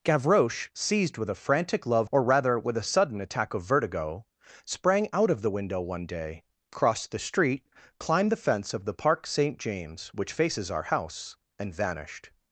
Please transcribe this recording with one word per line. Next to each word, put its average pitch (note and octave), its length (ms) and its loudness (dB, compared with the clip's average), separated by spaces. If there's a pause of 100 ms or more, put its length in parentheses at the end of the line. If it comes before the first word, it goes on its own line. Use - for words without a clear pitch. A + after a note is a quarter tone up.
Gavroche, D3+ 680 4
seized - 440 0
with A2 120 -2
a G2 60 -2
frantic F3 500 0
love A2+ 260 2
or C#3 120 4
rather B2+ 360 4
with A#2 180 -2
a A2 60 -2
sudden C#3+ 380 0
attack G#2+ 340 -4
of F#2+ 80 -4
vertigo, F#2 640 0 (400)
sprang G3 460 0
out G3 180 2
of A2+ 100 0
the G#2+ 100 0
window G2 300 -4
one F2 260 -6
day, E2 360 -8 (280)
crossed - 400 0
the G#2+ 80 -6
street, C#3+ 480 0 (320)
climbed F#3+ 320 2
the G#3+ 60 0
fence G#2+ 360 0
of G2 120 -6
the G#2 80 -4
Parc - 340 0
Saint D3 320 0
James, F2 500 -8
which - 240 -4
faces A#2 380 -2
our D#2+ 120 -2
house, - 540 -6 (220)
and G2+ 140 -6
vanished. E2 600 -6 (180)